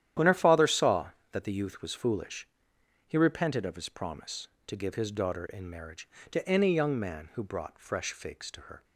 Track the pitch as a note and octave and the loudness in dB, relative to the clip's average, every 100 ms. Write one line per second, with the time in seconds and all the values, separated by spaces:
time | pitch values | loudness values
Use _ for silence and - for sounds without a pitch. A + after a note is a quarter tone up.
0 | _ - E3 F3+ F3 D#3+ D3+ - C#3 F#2 | _ 4 4 6 8 8 6 6 4 4
1 | D#2 _ _ G2 G#2+ G2 G2 - - - | -2 _ _ -6 -4 -4 -4 -6 -12 -4
2 | A#2+ G2+ - - - _ _ _ _ _ | -2 -2 -4 -14 -16 _ _ _ _ _
3 | _ D#3 D#3+ D#3 E3 C3 F#2 D#2+ - - | _ 2 2 2 -2 0 -4 -8 -12 -8
4 | F2+ D2+ - - - _ - G2+ G2 G#2 | -8 -8 -12 -14 -14 _ -12 -6 -4 -4
5 | A2 G#2 F#2 F2 E2+ G#2+ F2+ E2+ D#2+ D#2+ | -4 0 -2 -2 -8 -10 -12 -12 -14 -16
6 | - - - E3+ - F#3+ G3 E3 D3 C3 | -18 -20 -6 -6 0 2 4 2 2 0
7 | G2 D#2 E2 - G2+ F#2 D2+ _ - F#2+ | -4 -6 -10 -10 -6 -6 -8 _ -6 -4
8 | - - D#2 - - - - D#2 _ | -4 -8 -12 -12 -16 -16 -18 -20 _